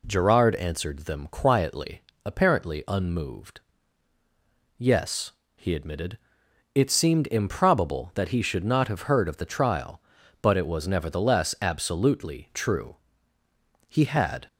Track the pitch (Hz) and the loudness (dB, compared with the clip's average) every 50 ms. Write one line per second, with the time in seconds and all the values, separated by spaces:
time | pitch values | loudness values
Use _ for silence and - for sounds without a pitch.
0 | - - 95 92 90 101 113 120 120 113 95 - 90 87 82 - - 78 71 69 | -8 -2 0 2 4 6 6 6 6 4 2 0 -4 -4 -4 -4 -6 -8 -8 -8
1 | 76 - 78 73 71 71 - - - 135 127 107 85 71 - - 71 - - - | -8 -8 -8 -8 -8 -12 -10 0 2 2 2 2 0 -2 -6 -8 -12 -12 -14 -16
2 | _ _ _ _ _ 104 - - 185 185 156 104 - 87 76 76 - - 98 98 | _ _ _ _ _ -10 -2 2 2 2 2 2 -2 -4 -6 -6 -4 -4 -2 -2
3 | 92 87 85 85 73 65 57 50 - - _ - _ _ _ _ _ _ _ _ | -2 -2 -4 -4 -6 -8 -10 -14 -16 -18 _ -20 _ _ _ _ _ _ _ _
4 | _ _ _ _ _ _ _ _ _ _ _ _ _ _ _ _ 120 127 120 - | _ _ _ _ _ _ _ _ _ _ _ _ _ _ _ _ 2 4 4 4
5 | - - - - - - _ _ _ _ _ _ - 87 85 76 73 78 76 76 | 2 -4 -8 -8 -8 -10 _ _ _ _ _ _ -4 -2 -2 -2 -4 -8 -8 -8
6 | 82 92 113 - _ _ _ _ _ _ _ _ _ _ _ 139 135 - - - | -8 -10 -10 -12 _ _ _ _ _ _ _ _ _ _ _ 2 2 2 2 2
7 | - 165 165 160 143 - - 110 101 95 - - 190 185 170 107 85 73 71 65 | 4 4 4 2 2 2 0 0 0 0 0 2 4 4 6 4 2 -2 -2 -6
8 | 62 - _ - 95 - - 120 104 - - 92 87 110 127 131 127 120 104 87 | -8 -6 _ -4 -2 0 0 -2 0 0 -2 -2 -2 0 0 0 0 -2 -4 -8
9 | - - 143 123 95 80 76 - - - - - 139 123 95 82 - 50 - - | 0 2 2 2 2 0 -4 -6 -10 -8 -2 0 0 0 0 -2 -6 -10 -16 -18
10 | _ _ _ _ - - _ _ - 107 98 92 82 78 82 78 73 92 95 87 | _ _ _ _ -20 -20 _ _ 2 4 4 4 0 0 -2 -4 -2 0 -2 0
11 | 73 80 - 101 101 127 123 92 87 - - _ 104 90 80 - - - 87 87 | -2 -2 -4 0 2 2 2 2 0 -2 -4 _ -4 -4 -2 -4 -4 -4 -2 2
12 | 104 143 131 - - 82 71 - - _ _ - - 123 98 71 53 - - _ | 2 2 2 2 -4 -10 -10 -12 -14 _ _ -6 -2 -2 -2 -2 -4 -10 -16 _
13 | _ _ _ _ _ _ _ _ _ _ _ _ _ _ _ _ _ _ - 156 | _ _ _ _ _ _ _ _ _ _ _ _ _ _ _ _ _ _ 2 2
14 | 147 - 147 147 98 73 65 65 - _ _ | 2 2 2 0 0 0 -4 -10 -14 _ _